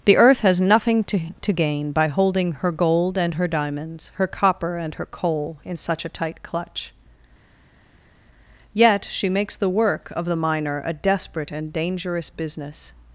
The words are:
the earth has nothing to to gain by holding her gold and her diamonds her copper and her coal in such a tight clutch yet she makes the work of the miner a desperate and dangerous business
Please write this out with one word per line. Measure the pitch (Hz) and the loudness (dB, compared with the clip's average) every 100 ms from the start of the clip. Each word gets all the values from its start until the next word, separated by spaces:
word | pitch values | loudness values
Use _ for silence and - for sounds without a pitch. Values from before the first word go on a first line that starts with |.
the | - - | 6 8
earth | 240 262 | 8 8
has | 202 180 | 4 4
nothing | 185 220 - 226 | 4 4 4 0
to | 214 190 160 - | 0 -2 -4 -4
to | - | -2
gain | 170 156 147 147 | 0 0 0 -2
by | 147 156 | 0 2
holding | 143 190 185 180 | 2 2 2 0
her | 147 180 | -2 -4
gold | 156 170 165 180 185 | 0 2 2 2 0
and | 175 | -2
her | 156 175 | -2 -2
diamonds | 160 147 147 160 160 - | -2 -2 -6 -8 -12 -14
her | - 185 | -4 -4
copper | - 196 180 170 170 | 2 2 2 -4 -4
and | 160 | -6
her | 156 165 | -8 -10
coal | - 175 156 147 151 185 | -4 -2 0 -4 -8 -8
in | 175 | -6
such | - 160 160 | -4 -4 -6
a | |
tight | - 160 - | -6 -6 -6
clutch | - 165 - - - _ - - _ - _ _ _ _ _ _ _ _ - _ - - - | -6 -6 -6 -10 -12 _ -20 -20 _ -20 _ _ _ _ _ _ _ _ -20 _ -20 -20 -8
yet | 202 226 202 - | 4 4 4 -2
she | - 190 | -4 0
makes | 190 208 | 0 -2
the | - 190 | -2 0
work | 190 220 156 - - | 2 0 0 -4 -6
of | |
the | 170 165 | -2 0
miner | 160 156 151 143 | 0 0 -2 -4
a | - | -4
desperate | 156 190 190 - 165 143 | 0 2 2 -2 -6 -6
and | 151 156 | -6 -6
dangerous | 156 170 185 180 175 165 | -4 -2 -4 -4 -4 -6
business | - 160 156 147 - - - - | -8 -6 -6 -8 -8 -10 -12 -20